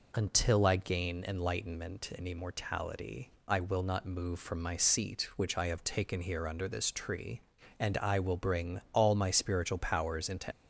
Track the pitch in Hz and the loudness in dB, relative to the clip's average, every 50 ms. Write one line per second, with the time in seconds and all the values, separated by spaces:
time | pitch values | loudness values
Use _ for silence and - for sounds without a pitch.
0 | _ _ - 113 107 98 - - - - 110 104 101 95 92 92 - - 92 87 | _ _ -2 0 0 2 2 2 6 6 6 8 8 6 6 4 2 0 0 0
1 | 90 87 85 87 95 - 101 90 87 87 90 90 - 85 82 82 85 85 90 101 | 0 -2 -4 -4 -4 -4 -4 -2 0 0 0 -2 -4 -4 -6 -6 -6 -8 -8 -8
2 | - - - - 90 90 87 85 87 90 - - - - 87 85 82 82 - - | -10 -10 -8 -6 -6 -6 -4 -4 -6 -6 -8 -8 -6 -4 -4 -4 -4 -6 -6 -8
3 | - - - - 131 - - _ _ - 101 95 90 101 98 92 92 92 92 - | -8 -8 -8 -10 -10 -14 -18 _ _ 0 0 0 2 0 0 0 2 0 0 -2
4 | - 95 90 87 87 87 87 85 - - 85 82 85 87 87 82 - - - 117 | -2 -4 -6 -4 -2 -4 -4 -6 -4 -6 -4 -4 -2 -4 0 2 4 4 4 2
5 | 104 98 101 - - - - - 98 - - 92 87 87 85 82 - - - 110 | 0 -4 -4 -6 -6 -6 -2 -4 -2 -2 0 -2 0 0 -2 -2 -4 -4 -2 -2
6 | 98 - 101 92 85 95 87 80 82 80 80 80 95 95 110 107 - - - - | -2 -2 -2 -4 -2 -2 -4 -2 -2 -4 -4 -4 -4 -4 -4 -2 -2 -2 -4 -4
7 | - - 95 87 - 101 117 - - _ _ _ - - - _ 117 107 98 - | -4 -4 -4 -4 -4 -8 -10 -10 -12 _ _ _ -20 -20 -6 _ -2 0 0 0
8 | 110 101 101 98 92 95 90 90 - 98 90 85 85 87 90 98 - - - 113 | 2 2 2 2 2 2 0 0 2 0 0 0 0 -4 -6 -8 -10 0 4 6
9 | 110 107 104 104 98 92 90 - - - 98 90 85 - 95 85 - - 92 82 | 6 8 6 6 4 4 2 2 2 2 2 2 2 0 -2 -2 0 0 0 0
10 | 80 82 82 80 80 - 95 - - - - - _ | 0 0 -2 -4 -4 -4 -4 -6 -6 -8 -10 -10 _